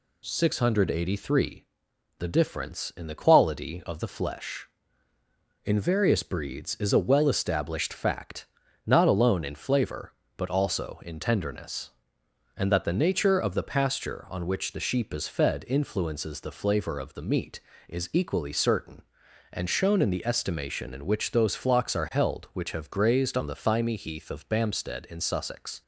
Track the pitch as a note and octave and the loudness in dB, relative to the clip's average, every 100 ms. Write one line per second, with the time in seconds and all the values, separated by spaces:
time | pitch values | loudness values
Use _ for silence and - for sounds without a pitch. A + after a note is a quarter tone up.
0 | _ _ - - E3 - A#2+ G#2 F2+ D#2+ | _ _ -10 0 0 4 2 4 4 2
1 | E2+ G2 - D3 D#2+ - _ _ _ _ | 0 -2 2 2 2 -4 _ _ _ _
2 | _ _ E2+ D#3+ E3 D2 C#2 E2+ - - | _ _ 0 2 2 -2 -8 -8 -10 -8
3 | E2 D#2 - D#3 F2+ D2+ C#2+ F2 - E2+ | -8 0 6 6 6 0 -6 -8 -8 -6
4 | A2 - F2 - - - - _ _ _ | -6 -4 -4 -4 -10 -10 -14 _ _ _
5 | _ _ _ _ _ _ - G#2 A2+ G3 | _ _ _ _ _ _ 0 0 2 2
6 | G3 G2+ - F2 C#2 C#2 D#2 - G2+ A2+ | 4 2 0 -4 -4 -6 -8 -4 2 2
7 | F2+ C#3 D3+ - - D#2 D2+ D#2+ - - | 4 4 4 2 0 -2 -2 -4 -4 -2
8 | G#2+ - - - - _ _ _ - C#3 | -2 -2 -10 -16 -18 _ _ _ 4 6
9 | F3 G2+ A#2+ F#2 C#2+ C2 - C#3 A#2 A#1 | 6 6 4 4 0 -8 0 0 0 -4
10 | - _ _ - F#2+ F#2+ F#2+ - - D#2+ | -12 _ _ -8 -2 0 0 -2 -6 -8
11 | - D#2+ - A2 D2+ - - - - _ | -10 -6 0 0 0 -8 -10 -12 -12 _
12 | _ _ _ _ _ - G2 F#2+ - F2+ | _ _ _ _ _ -2 2 2 2 2
13 | E3 F#3 G3 F#3+ G#2 F#2+ - C#3 C3+ - | 2 2 2 2 2 -2 -2 0 0 -2
14 | - G#1+ - F#2 F2 F#2+ - D#2 - B2+ | -6 -8 -8 -4 -2 -2 -4 -4 -2 -2
15 | A2+ D2+ - - C#3+ D2 - C#3 C#3+ G2 | -2 -6 -6 2 2 2 -2 -2 0 -2
16 | E2 D2+ D#2+ D2 - - G2+ G#2 F#2 C#2+ | -2 -4 -8 -8 -10 -2 2 2 0 -6
17 | C#2 - D#2+ C#3 D#2 - _ - - E2+ | -6 -8 -2 -2 -2 -14 _ -20 -10 -8
18 | E2+ E3+ F3+ F#2 D2 - - G#2+ - B1+ | -2 -2 0 -2 -2 -2 2 0 -2 -20
19 | _ _ _ - _ - F2+ - - D#4 | _ _ _ -20 _ -6 -4 0 2 4
20 | A#2 F2+ A#2 - - D#2+ C#2+ - A#1+ C#2 | 2 2 0 -2 -2 -4 -4 -6 -8 -8
21 | D2+ G#2+ - A#2 A2+ - B2+ B2 A#2+ F2+ | -2 -2 0 2 2 0 2 2 2 -4
22 | D#2 C#3 G#2+ - - F#2 E2+ E2 D#2 G2 | -2 0 0 -2 -8 -6 -4 -6 -4 2
23 | G#2+ C3 C3 - D2 C#2+ A2+ A2+ A#2 A2+ | 4 4 0 -2 -4 -2 0 2 0 -2
24 | - D#2 - D#2 - A2 A2 - C2+ B1+ | -6 -8 -6 -10 -2 0 0 -2 -6 -8
25 | - E2+ - D#2+ - - - - | -8 -6 -2 -2 -4 -10 -12 -14